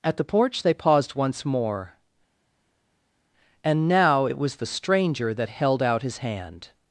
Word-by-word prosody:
At 160 0 -1
the 160 - -2
porch 235 - +1
they 170 -2 +4
paused 150 -5 +2
once 135 -2 -3
more. 110 - -4 1.7
And 155 +1 +1
now 155 -7 +5
it - - -3
was 140 -3 -3
the 115 - -7
stranger 130 -1 0
that 115 0 -4
held 135 +3 -1
out 120 -3 +1
his 130 -3 -6
hand. 90 -8 -9
135 Hz, 155 wpm, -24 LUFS, 115-160 Hz, 1.7 s, now